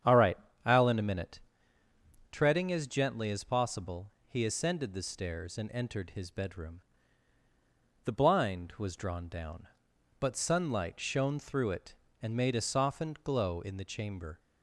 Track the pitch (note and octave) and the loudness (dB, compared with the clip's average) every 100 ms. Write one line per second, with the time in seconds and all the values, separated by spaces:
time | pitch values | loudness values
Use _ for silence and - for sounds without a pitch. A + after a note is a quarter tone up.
0 | A#2+ B2 G2+ F2+ - _ A2+ B2+ B2 A2+ | 8 8 8 4 -10 _ 4 6 6 4
1 | G#2 F#2 E2 - - _ _ _ _ _ | 0 -2 -6 -12 -20 _ _ _ _ _
2 | - - - - D3 E3 F3+ F3 C#3 C#3 | -20 -20 -18 2 4 4 0 -2 -2 0
3 | C3+ A2+ G#2+ G2+ - B2 B2 - F2+ F2 | 0 0 -2 -2 0 0 0 -2 -6 -8
4 | G2+ _ _ B2 A2 - E3 F3 B2 F#2+ | -10 _ _ -2 0 0 -2 -2 -4 -6
5 | - - F2+ E2 F2 - G#2+ A#2+ A#2+ G#2+ | -8 -6 -6 -4 -6 -6 -6 -4 -4 -4
6 | F2 - F2 - G2 F2 D#2+ E2+ _ _ | -6 -8 -8 -6 -8 -8 -12 -12 _ _
7 | _ _ _ _ _ _ _ _ _ _ | _ _ _ _ _ _ _ _ _ _
8 | - A2 C#3+ F#3+ A2+ F2+ F2 - G2+ - | -8 4 4 6 2 -2 -8 -6 -6 -4
9 | G2 F2 F2 F2 D#2+ D#2+ - _ _ _ | -4 -4 -6 -8 -8 -10 -16 _ _ _
10 | _ _ C3+ - - E3+ E3+ A2 E2+ - | _ _ -4 -2 0 0 2 -2 -2 -6
11 | - C#3 C#3 C#3+ - C#3 A#2 F2 - - | -4 0 0 -2 -4 -2 0 -2 -6 -20
12 | _ _ A2+ A#2 C3 A#2+ - C3+ C#3 - | _ _ -4 0 0 0 0 0 0 -2
13 | D#3+ D3 - C3 F#2+ F2 F#2+ F#2+ F#2+ - | -8 -6 -2 0 0 -2 -6 -8 -8 -6
14 | G#2 F#2+ D#2+ D#2 _ _ | -6 -6 -10 -12 _ _